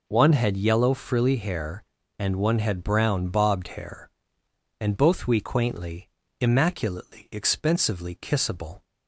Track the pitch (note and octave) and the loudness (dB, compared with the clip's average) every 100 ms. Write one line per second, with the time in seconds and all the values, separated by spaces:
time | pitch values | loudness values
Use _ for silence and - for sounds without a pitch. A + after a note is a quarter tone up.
0 | _ G#2+ D3 C#3+ A2+ G2 G#2 A2+ B2 C3 | _ 4 6 6 2 2 2 4 2 0
1 | - A#2+ B2 C3 G2 E2+ D2+ F#2+ _ _ | -2 0 0 0 -4 -4 -6 -8 _ _
2 | _ - G2 F#2+ G#2 A2+ G#2+ F#2 - G#2+ | _ -6 -2 0 0 0 0 -2 0 0
3 | A2 F#2+ F2+ G2+ G#2+ G2 F2+ - F2 - | 2 0 0 2 2 0 -4 -12 -12 -14
4 | - _ _ _ _ _ _ _ G#2 G2 | -18 _ _ _ _ _ _ _ -2 4
5 | D3 F#3 - A2+ - B2 A#2+ - F2 E2+ | 4 4 0 0 0 -2 -2 -4 -8 -10
6 | - _ _ _ A#2+ B2 E3 - G#2+ F2+ | -14 _ _ _ 2 4 2 0 -4 -6
7 | - - - - - - D3+ E3+ - F#2 | -12 -20 -12 -6 -4 -2 0 0 0 -2
8 | F2 F2 - C#3+ - F#2 D#2+ F2+ _ _ | -6 -10 -4 -2 -2 -6 -8 -12 _ _